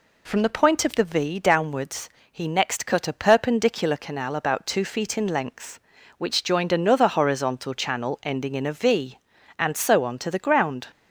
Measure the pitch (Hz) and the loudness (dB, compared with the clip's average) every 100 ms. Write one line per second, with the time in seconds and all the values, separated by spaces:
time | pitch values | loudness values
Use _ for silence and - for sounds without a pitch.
0 | _ _ - 208 220 - 302 320 - - | _ _ -4 0 0 4 4 4 0 0
1 | 180 160 147 190 190 160 160 139 135 - | 0 0 -2 0 2 2 2 -6 -8 -10
2 | - _ _ - 160 170 - - - 180 | -14 _ _ -8 -2 0 -2 -4 -2 -2
3 | - - - 226 - 233 226 - 160 147 | -2 0 6 6 6 2 0 0 -2 -2
4 | - 143 127 147 143 131 - 196 190 226 | -6 -6 -4 -2 -2 -2 -2 -4 -4 -4
5 | 214 - 208 156 131 - - - _ _ | -4 -2 -2 -2 -4 -10 -18 -18 _ _
6 | - _ 180 - - 180 175 170 175 262 | -20 _ -4 -2 0 0 2 2 4 4
7 | 226 - 143 131 131 127 139 131 - 123 | 4 4 2 2 -2 -4 -8 -6 -4 -4
8 | 120 135 147 135 135 135 139 147 247 208 | -4 -6 -6 -4 -4 -4 -6 0 0 0
9 | 131 - _ _ _ - 160 151 - 202 | -2 -14 _ _ _ -4 -4 -2 2 2
10 | 123 123 170 185 - 294 165 127 - _ | 2 -4 -6 -4 2 2 2 -2 -12 _
11 | _ | _